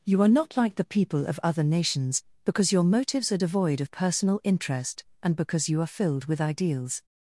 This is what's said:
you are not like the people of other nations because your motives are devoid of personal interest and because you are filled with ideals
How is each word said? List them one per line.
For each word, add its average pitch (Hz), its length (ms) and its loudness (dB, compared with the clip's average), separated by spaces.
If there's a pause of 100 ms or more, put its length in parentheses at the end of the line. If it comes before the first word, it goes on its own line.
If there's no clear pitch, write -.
you 196 200 2
are 208 40 6
not 285 300 4
like 233 180 0
the 190 80 -2
people 170 440 0
of 151 160 -4
other 160 200 0
nations 147 600 0 (200)
because 208 280 0
your 180 120 4
motives 233 480 2
are 202 60 0
devoid 175 460 0
of 143 100 -6
personal 190 540 -2
interest 143 600 -2 (200)
and 170 120 0
because 160 320 -2
you 156 140 0
are 165 60 -2
filled 139 380 -2
with 156 140 -4
ideals 151 640 -2 (200)